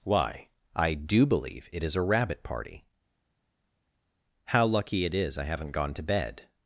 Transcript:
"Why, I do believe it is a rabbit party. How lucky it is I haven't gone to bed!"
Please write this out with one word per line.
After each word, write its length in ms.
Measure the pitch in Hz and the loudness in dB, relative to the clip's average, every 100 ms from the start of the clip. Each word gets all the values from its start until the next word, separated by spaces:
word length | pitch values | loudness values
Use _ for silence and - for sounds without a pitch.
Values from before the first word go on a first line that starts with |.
"Why, 440 | - 98 62 - - _ _ | 2 2 2 -4 -18 _ _
I 200 | - 82 | 0 0
do 320 | 76 76 107 139 | 0 2 4 6
believe 420 | 90 65 - - | 4 0 -12 -12
it 120 | 85 | -6
is 120 | 80 | -2
a 60 | 92 | 0
rabbit 400 | 90 110 123 - | 2 0 0 -6
party. 440 | - 60 - - _ _ _ _ _ _ _ _ _ _ _ _ _ _ _ _ - | -6 -8 -8 -16 _ _ _ _ _ _ _ _ _ _ _ _ _ _ _ _ 0
How 200 | 123 113 | 2 4
lucky 380 | 110 - 98 | 2 0 0
it 100 | 87 | 0
is 240 | 90 82 71 | 0 -2 -4
I 60 | |
haven't 260 | 71 82 76 | -4 -6 -4
gone 240 | 73 73 | -4 -4
to 80 | 71 | -4
bed!" 460 | 78 101 58 - - _ | -2 -2 -2 -10 -20 _